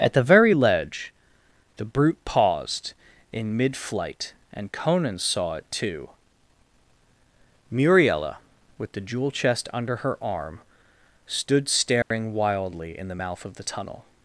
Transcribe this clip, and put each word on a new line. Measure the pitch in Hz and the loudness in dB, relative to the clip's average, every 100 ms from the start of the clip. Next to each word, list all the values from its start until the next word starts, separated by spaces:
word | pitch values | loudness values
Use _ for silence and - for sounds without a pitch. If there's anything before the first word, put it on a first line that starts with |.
At | 139 | 4
the | 139 | 2
very | 123 202 226 | 6 8 8
ledge | 165 117 87 73 - - _ _ _ _ _ _ - | 6 6 4 -2 -10 -14 _ _ _ _ _ _ -12
the | |
brute | 110 135 151 165 | -6 2 2 2
paused | - 131 101 78 62 - - - _ _ _ | 0 4 4 2 -4 -8 -10 -16 _ _ _
in | - 110 110 | -8 -4 0
mid | 135 131 | 0 -2
flight | - 107 82 - - _ _ | -6 -6 -6 -8 -14 _ _
and | - 101 | -12 -10
Conan | - 151 180 147 90 | -4 0 0 0 -4
saw | - 104 85 80 | -4 -2 -4 -6
it | _ | _
too | - 110 78 65 _ _ _ _ _ _ _ _ _ _ _ _ _ _ _ _ | -6 -6 -6 -12 _ _ _ _ _ _ _ _ _ _ _ _ _ _ _ _
Muriela, | 117 147 185 135 78 76 - _ _ _ - | 0 4 6 4 2 -4 -10 _ _ _ -12
with | 110 | -10
the | 104 | -8
jewel | 98 120 139 | -6 -4 -4
chest | - 127 117 - | 0 0 0 -4
under | 120 120 120 | -6 -4 -4
her | 135 - | -4 -4
arm, | 117 87 76 80 _ _ _ _ _ _ - | -4 -4 -6 -12 _ _ _ _ _ _ -10
stood | - - 143 139 | -8 2 2 2
staring | - - 120 - 113 110 | -2 2 2 2 -2 -2
wildly | 107 104 98 95 85 82 80 | 0 2 2 -2 -6 -10 -10
in | 95 | -8
the | 92 | -6
mouth | 92 90 | -6 -8
of | 104 | -10
the | - | -10
tunnel. | 104 - 98 - - _ | -8 -8 -10 -14 -20 _